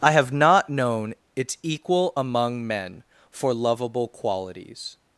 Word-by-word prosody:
I - - +8
have 140 -5 +5
not 155 +7 +6
known 120 -6 -2 0.2
its 130 -1 -4
equal 180 +3 0
among 120 -3 -1
men 95 -6 -6 0.3
for 130 -2 -1
lovable 120 0 -1
qualities. 95 -3 -7
120 Hz, 130 wpm, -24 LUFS, 115-145 Hz, 0.3 s, I